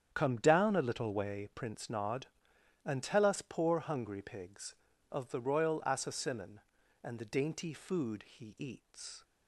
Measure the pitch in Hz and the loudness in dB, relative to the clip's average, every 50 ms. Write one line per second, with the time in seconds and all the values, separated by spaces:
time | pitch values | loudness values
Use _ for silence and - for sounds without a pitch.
0 | _ _ _ - 156 135 123 110 - 151 156 175 208 220 202 180 139 120 113 - | _ _ _ 2 2 2 2 6 8 8 8 8 6 4 4 2 2 0 -2 0
1 | 120 107 98 104 98 101 101 101 104 104 _ - 131 113 107 - - - 123 107 | -2 0 0 0 0 0 -4 -6 -8 -10 _ -8 -8 -8 -6 -8 -8 -6 -4 -2
2 | 101 104 117 131 131 - _ _ _ _ _ _ _ _ _ _ _ - 143 127 | -2 -2 -2 -4 -6 -12 _ _ _ _ _ _ _ _ _ _ _ -4 -4 -4
3 | - - - 208 202 202 190 - - _ - - 165 165 170 160 - - 156 131 | -2 2 4 6 6 6 4 2 -6 _ -2 0 2 2 2 2 0 -2 -2 -2
4 | 117 107 101 98 - - - 101 90 92 101 - - - - _ _ _ _ _ | -2 -4 -6 -8 -8 -10 -10 -10 -10 -12 -12 -14 -14 -14 -14 _ _ _ _ _
5 | _ _ - 147 127 - - 131 120 131 139 156 160 160 160 156 - - 165 - | _ _ -6 -6 -4 -4 -6 -2 0 2 2 4 2 2 0 0 0 0 0 0
6 | - 151 - - - 156 127 107 90 95 104 104 _ _ _ _ _ _ _ _ | -2 -6 -6 -4 -4 -4 -4 -4 -8 -10 -14 -20 _ _ _ _ _ _ _ _
7 | - 143 120 113 117 110 - 139 139 156 156 - - 165 139 - - - 190 175 | -10 -8 -8 -8 -8 0 0 2 2 2 -2 -4 -8 -8 -10 -10 -6 -2 -2 0
8 | 139 113 107 104 - - - - 120 107 95 - 143 165 180 - _ _ - - | 0 -2 -4 -6 -10 -18 -18 -16 -16 -16 -10 -10 -8 -8 -8 -12 _ _ -18 -16
9 | - - - - - _ _ _ _ | -14 -14 -14 -16 -20 _ _ _ _